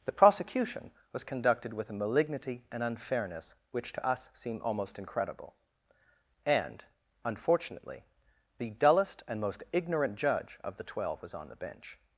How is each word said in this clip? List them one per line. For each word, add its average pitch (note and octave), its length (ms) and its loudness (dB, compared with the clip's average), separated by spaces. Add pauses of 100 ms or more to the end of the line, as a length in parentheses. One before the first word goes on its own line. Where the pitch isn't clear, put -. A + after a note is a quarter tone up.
The - 60 -2
prosecution - 800 4 (220)
was B2+ 100 -6
conducted A#2+ 500 0
with G#2+ 160 -6
a G#2+ 40 -8
malignity B2+ 760 -2
and A#2+ 100 -6
unfairness A2+ 720 -4 (160)
which - 220 -4
to - 120 -6
us B2+ 280 -2
seem A2+ 300 -8
almost G#2 340 -2
incredible; - 580 -6 (920)
and, G#2+ 380 0 (400)
unfortunately, A2 800 -2 (540)
the A#2 140 -6
dullest D#3+ 560 6
and A2 120 -4
most G#2 320 -2
ignorant E3 440 0
judge B2 480 0
of F#2+ 140 -6
the G#2+ 60 -10
twelve E2+ 400 -4
was E2+ 140 -12
on D2+ 140 -10
the - 60 -14
bench. - 440 -12 (180)